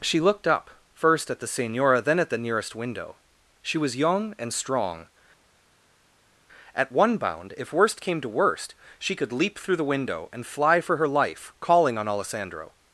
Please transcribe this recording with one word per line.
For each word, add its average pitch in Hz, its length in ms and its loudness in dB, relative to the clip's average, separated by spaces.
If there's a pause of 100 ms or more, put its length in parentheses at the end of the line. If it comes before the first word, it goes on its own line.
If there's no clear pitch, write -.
She - 180 0
looked 196 280 2
up, - 240 0 (220)
first 160 360 2
at 123 100 -4
the 117 80 -8
Senora, 127 540 2
then 151 180 2
at 165 120 0
the 117 80 -2
nearest 117 380 -4
window. 110 420 -8 (440)
She - 160 -4
was 139 200 0
young 190 420 0
and 117 140 -6
strong; 92 560 -4 (1700)
at 131 160 0
one 196 280 2
bound, 90 380 -6
if 123 160 -10
worst 196 280 2
came 170 200 -4
to 131 80 -6
worst, 120 460 -2 (240)
she - 160 -4
could 120 160 -4
leap 160 260 -2
through 180 200 -2
the 143 160 0
window, 107 400 -4
and 123 120 -10
fly 160 360 2
for 165 160 0
her 156 100 2
life, 139 540 0
calling 165 360 4
on 107 120 -2
Alessandro. 98 640 -6 (200)